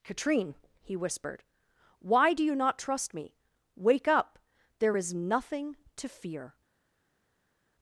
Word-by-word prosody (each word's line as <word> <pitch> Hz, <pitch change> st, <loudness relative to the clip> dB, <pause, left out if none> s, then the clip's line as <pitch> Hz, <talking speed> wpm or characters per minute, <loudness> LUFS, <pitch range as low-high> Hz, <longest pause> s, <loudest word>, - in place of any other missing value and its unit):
"Katrine," 205 Hz, -, -1 dB, 0.3 s
he 195 Hz, -, -8 dB
whispered, 180 Hz, -1 st, -6 dB, 0.6 s
"why 250 Hz, -, +5 dB
do 315 Hz, -2 st, 0 dB
you 305 Hz, -2 st, +1 dB
not 265 Hz, -1 st, +1 dB
trust 270 Hz, 0 st, -3 dB
me? 155 Hz, -3 st, -11 dB, 0.4 s
Wake 245 Hz, +7 st, +3 dB
up. 310 Hz, 0 st, +3 dB, 0.4 s
There 215 Hz, -2 st, +3 dB
is 180 Hz, -3 st, -2 dB
nothing 255 Hz, -, -3 dB, 0.2 s
to 275 Hz, -, -7 dB
fear." 155 Hz, -, -12 dB
240 Hz, 125 wpm, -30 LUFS, 180-280 Hz, 0.6 s, why